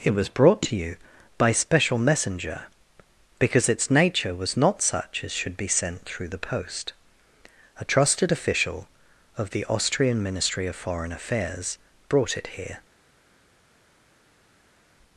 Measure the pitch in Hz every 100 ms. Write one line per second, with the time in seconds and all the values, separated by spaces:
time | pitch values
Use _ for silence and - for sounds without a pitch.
0 | - 101 92 - 147 208 - 104 82 82
1 | - - - _ 117 113 - 160 - 120
2 | 120 151 - 90 82 80 - _ _ -
3 | _ _ _ _ 123 127 117 110 - 139
4 | 180 - 98 90 95 120 156 208 - 87
5 | - - 98 - - 92 98 - 90 90
6 | - - 87 90 - 120 - - - -
7 | _ _ _ _ - _ _ - - -
8 | 143 - 180 170 - 90 92 82 - _
9 | _ _ _ - 101 107 - 110 - -
10 | 131 117 98 92 - - 92 - - 87
11 | 85 85 - 120 85 87 90 - _ _
12 | _ 143 117 - - - 92 87 _ _
13 | _ _ _ _ _ _ _ _ _ _
14 | _ _ _ _ _ _ _ _ _ _
15 | _